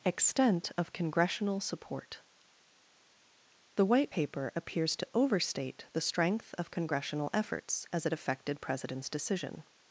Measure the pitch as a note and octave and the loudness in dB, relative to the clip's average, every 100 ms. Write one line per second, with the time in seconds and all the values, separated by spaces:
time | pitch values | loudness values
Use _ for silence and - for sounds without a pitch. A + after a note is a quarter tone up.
0 | F#3 - - - C4 F3 - - E3+ - | 0 2 2 6 6 6 2 -2 -4 -2
1 | E3 D#3+ F3+ - G3+ G3 - D#3 - C3+ | 0 4 2 2 -2 -2 -4 -6 -6 -8
2 | - - _ _ _ _ _ _ _ _ | -8 -16 _ _ _ _ _ _ _ _
3 | _ _ _ _ _ _ _ - G3 B3 | _ _ _ _ _ _ _ 2 4 4
4 | - - D3 C#3+ C3+ E3 - E3+ D#3+ - | 2 0 -2 -2 -4 -4 -4 -2 0 -2
5 | - - C4+ G3 - - C3 - - D#3+ | -2 2 4 2 0 -4 -6 -8 -6 -4
6 | - - E3+ A3 - - E3+ - D#3+ C#3+ | -2 0 2 0 -4 -8 -6 -4 -2 -2
7 | - D3+ D3 G#3+ G#3+ D#2+ - - - E3+ | -2 -2 0 -2 -2 -6 -4 -8 -4 -2
8 | - D3+ - C3 - C#3+ - C#3 - C3 | -2 -2 -4 -4 -4 -6 -4 -6 -4 -8
9 | - D3 - F#3+ C#3+ - - _ _ | -6 -6 -4 -4 -4 -10 -16 _ _